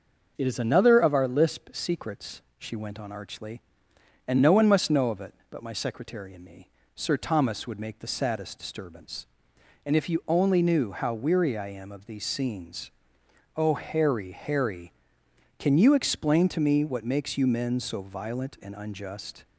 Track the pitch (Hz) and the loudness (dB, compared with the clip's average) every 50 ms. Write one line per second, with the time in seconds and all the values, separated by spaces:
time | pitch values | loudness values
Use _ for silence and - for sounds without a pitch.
0 | _ _ _ _ _ _ _ - 135 127 117 - 117 110 135 175 220 247 233 - | _ _ _ _ _ _ _ -4 -4 -2 -2 -2 0 4 4 6 8 8 8 8
1 | 175 151 143 135 135 127 123 143 165 156 - - _ - - - - - 175 - | 6 6 4 4 2 2 4 4 4 4 2 -8 _ -14 -12 -8 -4 -4 -4 -4
2 | - 110 104 _ - - - - _ _ _ _ - - 120 107 107 104 101 107 | -4 -10 -10 _ -14 -18 -18 -18 _ _ _ _ -12 -10 -8 -6 -6 -8 -10 -12
3 | 104 101 104 101 101 - - - 110 107 117 117 _ _ _ _ _ _ _ _ | -12 -12 -12 -12 -12 -12 -12 -12 -10 -12 -12 -12 _ _ _ _ _ _ _ _
4 | _ _ _ _ _ - 127 127 135 151 185 220 220 208 202 185 - - 151 139 | _ _ _ _ _ 0 4 6 8 8 8 8 8 6 6 4 4 2 2 2
5 | 131 120 107 92 98 90 _ _ _ _ - - 113 113 110 - - 131 - - | 2 2 -2 -4 -8 -14 _ _ _ _ -14 -10 -10 -8 -8 -6 -6 -6 -6 -8
6 | 117 - - 107 98 95 92 87 90 87 87 95 - _ _ _ _ _ _ - | -14 -12 -12 -12 -12 -12 -14 -16 -18 -18 -20 -20 -20 _ _ _ _ _ _ -10
7 | - - 151 - - - 160 156 139 117 107 - - - 107 101 107 110 110 _ | -2 -2 -2 -2 0 0 2 2 2 0 -2 -6 -8 -10 -8 -8 -8 -10 -10 _
8 | - 110 - - 139 123 113 101 95 - - _ - - - - 95 87 82 85 | -10 -10 -4 -4 -2 -2 -2 -4 -8 -14 -14 _ -16 -12 -12 -12 -12 -12 -16 -18
9 | 80 - - - - _ _ _ _ _ _ _ _ _ _ _ _ 143 147 156 | -16 -16 -16 -16 -16 _ _ _ _ _ _ _ _ _ _ _ _ 0 0 0
10 | - - 165 165 _ - 165 175 190 196 190 180 175 170 170 160 123 101 90 - | 0 0 -4 -4 _ 0 0 2 2 4 2 2 2 2 2 2 0 -2 -4 -4
11 | 139 123 117 107 117 151 180 180 180 147 113 107 101 101 98 98 95 98 101 95 | -4 -4 -4 -2 0 0 2 2 2 0 -2 -4 -8 -8 -10 -12 -12 -14 -14 -16
12 | - - 110 104 - - - - 135 127 110 95 85 82 - - - - _ _ | -14 -14 -12 -10 -8 -8 -6 -4 -4 -4 -4 -6 -10 -12 -14 -14 -16 -16 _ _
13 | _ _ _ _ _ _ _ _ _ _ _ - 160 160 147 - - - - 160 | _ _ _ _ _ _ _ _ _ _ _ 0 0 0 0 0 -4 -4 0 2
14 | 156 147 127 110 95 92 92 - - - 147 143 131 110 95 87 87 87 _ _ | 2 2 2 0 -4 -8 -14 -12 -6 -2 0 0 0 -2 -4 -8 -14 -18 _ _
15 | _ _ _ _ _ _ _ _ _ _ _ _ - 143 139 156 208 269 294 269 | _ _ _ _ _ _ _ _ _ _ _ _ 0 2 4 6 6 6 6 4
16 | - - - - - 151 151 165 180 180 - 170 151 147 147 147 147 156 131 117 | 2 -2 -6 -2 0 2 4 4 4 2 2 0 0 2 2 2 0 0 -4 -4
17 | 104 117 131 147 143 - - 139 135 127 117 117 123 120 123 127 120 - - 101 | -2 -2 -2 -2 -2 -4 -2 0 2 2 2 0 0 -2 -2 -2 -4 -4 -8 -8
18 | 95 98 98 95 104 110 120 127 131 131 - _ - 101 101 104 104 107 101 95 | -8 -8 -10 -8 -6 -6 -6 -6 -6 -8 -10 _ -14 -14 -12 -10 -10 -10 -8 -8
19 | 101 95 98 104 - - - - - _ _ | -8 -10 -10 -10 -12 -16 -18 -20 -20 _ _